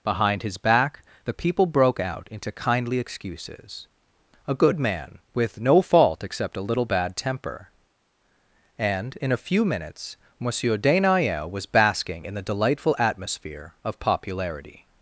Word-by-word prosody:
Behind 105 0 +1
his 100 -4 -5
back 115 +8 +3 0.2
the - - -3
people 175 +2 +2
broke 135 - +3
out 95 -2 -5
into 105 -1 -8
kindly 120 +2 -1
excuses 120 - -10 0.6
"A - - -1
good - - +4
man, - - -3
with 115 -3 -2
no 140 +10 +6
fault 165 - +5
except - - -6
a 95 - -5
little 115 +4 -1
bad 90 -4 -1
temper...." 130 -1 -6 1.1
And 105 +4 -2
in 135 -2 -2
a 125 - -1
few 210 +5 +2
minutes 85 - -5 0.2
Monsieur 120 -2 -1
Desnoyers 160 - +3
was 100 0 -7
basking 90 -6 +2
in 100 - -9
the 100 - -7
delightful 140 +9 +1
atmosphere 75 +2 -3
of - - -5
popularity. 90 -6 -4
110 Hz, 145 wpm, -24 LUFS, 95-130 Hz, 1.1 s, no